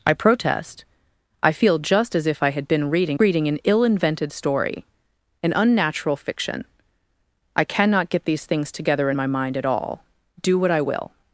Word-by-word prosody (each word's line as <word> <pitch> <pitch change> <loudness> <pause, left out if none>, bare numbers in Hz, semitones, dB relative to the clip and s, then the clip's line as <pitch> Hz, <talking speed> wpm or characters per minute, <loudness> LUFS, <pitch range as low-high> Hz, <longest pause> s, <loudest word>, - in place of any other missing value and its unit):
I 155 - +4
protest 225 +9 +1 0.6
I 155 - +6
feel 165 0 +3
just 195 +10 +1
as 160 -2 0
if 150 -2 -1
I 140 - +3
had 140 -1 -6
been 150 -2 0
reading 165 -4 +1
reading 170 -8 +3
an 150 0 -2
ill 215 +4 +4
invented 160 -9 0
story, 140 -2 -3 0.6
an 170 0 +1
unnatural 195 -9 +2
fiction. - - -6 0.9
I - - +3
cannot 200 -4 +2
get 175 -1 -2
these 155 -3 -2
things 150 -4 -2
together 145 -3 0
in 135 - 0
my 135 -1 -2
mind 135 0 -2
at 135 - -4
all, 130 -1 -3 0.4
do 185 0 +2
what 185 -1 +2
I 160 -3 +2
will." 140 -1 -5
155 Hz, 180 wpm, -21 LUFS, 145-185 Hz, 0.9 s, I